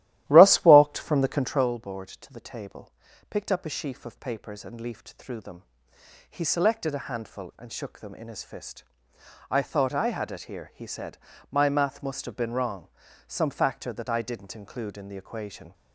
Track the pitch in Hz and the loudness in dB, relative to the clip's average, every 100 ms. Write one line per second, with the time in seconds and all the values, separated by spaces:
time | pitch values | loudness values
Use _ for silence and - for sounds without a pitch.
0 | _ _ - 151 190 - 170 147 147 - | _ _ 8 10 10 8 10 10 10 -2
1 | - 143 135 - 127 143 127 120 104 95 | -2 0 2 0 -2 0 0 -2 -8 -10
2 | 95 - - 117 - 120 101 - - _ | -10 -14 -16 -18 -14 -12 -12 -14 -18 _
3 | - - _ 208 - 185 151 - 143 127 | -20 -20 _ -6 -2 -4 -2 -6 -6 -8
4 | 120 - 135 113 - 104 - 113 120 113 | -12 -10 -8 -8 -10 -12 -12 -8 -10 -10
5 | - - - 117 101 87 _ _ _ _ | -18 -20 -10 -10 -10 -16 _ _ _ _
6 | - - _ - 160 175 190 226 156 139 | -20 -20 _ -8 -6 0 0 0 -6 -6
7 | - 120 110 - 95 - 117 - 135 - | -6 -8 -8 -12 -12 -14 -14 -10 -12 -12
8 | 104 - 113 107 - 95 - - _ _ | -14 -12 -12 -14 -12 -14 -14 -18 _ _
9 | _ _ - - - 139 135 156 131 143 | _ _ -20 -20 -4 -4 0 0 0 0
10 | 220 190 104 92 - 95 80 - 113 - | -2 -4 -6 -8 -10 -12 -12 -14 -12 -10
11 | 95 - - - - 143 143 143 139 - | -10 -12 -20 -20 -6 0 0 2 -2 -4
12 | 139 131 - 110 117 123 123 98 95 _ | -8 -8 -10 -6 -4 -2 -4 -6 -14 _
13 | - - _ - 151 - 135 - 127 110 | -20 -20 _ -4 -4 0 -2 -2 -10 -8
14 | 117 117 113 113 98 113 98 - 110 104 | -4 -4 -4 -10 -10 -16 -12 -8 -8 -8
15 | 98 98 - 113 104 - 80 - _ | -10 -12 -10 -10 -10 -12 -18 -20 _